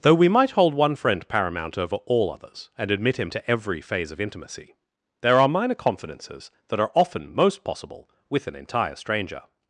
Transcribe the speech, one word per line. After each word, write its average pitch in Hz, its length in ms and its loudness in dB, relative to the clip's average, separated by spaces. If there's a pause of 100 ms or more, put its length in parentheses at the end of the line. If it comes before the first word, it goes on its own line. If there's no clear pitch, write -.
Though 156 140 8
we 175 140 6
might 254 220 4
hold 175 220 4
one 147 220 2
friend 110 340 0
paramount 87 480 -2
over 92 200 -2 (100)
all 110 260 2
others, - 480 -14
and 104 140 -4
admit 107 260 0
him 92 140 -4
to - 200 -8
every 104 300 -2
phase 82 320 -6
of 78 80 -12
intimacy, 87 560 -10 (460)
there 123 180 4
are 135 80 6
minor 214 280 -2
confidences - 760 -6 (160)
that 104 140 -2
are 110 120 -2
often 80 400 -2
most 185 300 0
possible - 460 -10 (200)
with 139 160 -2
an 71 100 -10
entire 76 400 -4
stranger. 98 480 -6 (260)